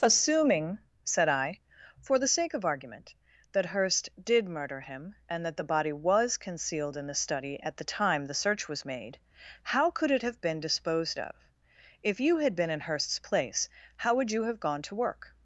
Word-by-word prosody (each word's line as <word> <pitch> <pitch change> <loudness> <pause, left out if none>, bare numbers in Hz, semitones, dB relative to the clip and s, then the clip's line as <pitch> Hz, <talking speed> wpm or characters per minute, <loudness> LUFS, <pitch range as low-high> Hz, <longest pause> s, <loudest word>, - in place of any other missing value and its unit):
"Assuming," 235 - +5 0.2
said 170 -3 +4
I, 140 +5 +1 0.4
"for 270 - +3
the 275 +1 0
sake 340 +4 +3
of - - -4
argument, - - -4 0.4
that 195 -2 +1
Hurst 190 -1 +2
did 225 +1 +3
murder 140 -4 -7
him 135 +8 -12 0.2
and 170 0 -4
that 165 -2 -5
the - - -6
body 155 -1 +1
was 195 +11 +3
concealed 155 -5 -5
in 145 - -7
the 145 - -8
study 140 0 -2
at 155 -2 -7
the - - -8
time 180 -9 +1
the 140 0 -1
search 205 -2 +1
was 150 -2 -6
made. 130 -3 -9 0.4
How 295 +7 +3
could 315 -2 0
it 265 -3 +3
have 240 0 -4
been 160 -2 -1
disposed 160 +1 0
of? - - -7 0.7
If 205 0 0
you 325 +6 +4
had 280 - +1
been 175 -2 0
in 155 - -2
Hurst's 150 0 -1
place, - - 0 0.3
how 235 0 +2
would 255 -3 +1
you 225 +1 0
have 230 -1 -3
gone 145 -4 -2
to 175 +7 -10
work?" 240 +2 -4
175 Hz, 195 wpm, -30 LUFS, 150-235 Hz, 0.7 s, Assuming